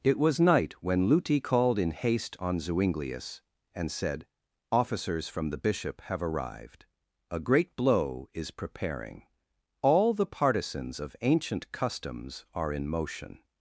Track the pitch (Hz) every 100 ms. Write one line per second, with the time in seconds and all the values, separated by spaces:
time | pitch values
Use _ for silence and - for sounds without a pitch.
0 | 135 123 156 151 175 151 78 - 87 92
1 | 95 160 - 147 - 123 123 104 110 80
2 | 120 117 - - 92 87 78 87 95 78
3 | 69 62 - - _ _ _ 98 80 -
4 | 87 73 - _ _ _ _ 113 120 107
5 | - 82 - - 78 71 107 101 - -
6 | - 90 85 78 62 53 57 - _ _
7 | _ _ _ 85 78 139 175 - 127 107
8 | 71 64 - - 78 - - - 87 67
9 | 53 - _ _ _ _ _ _ 135 165
10 | 220 208 190 - 143 110 - 71 64 62
11 | 73 - 120 160 - 92 - - 123 -
12 | 69 60 65 - _ 90 78 73 73 82
13 | 78 - 50 50 _ _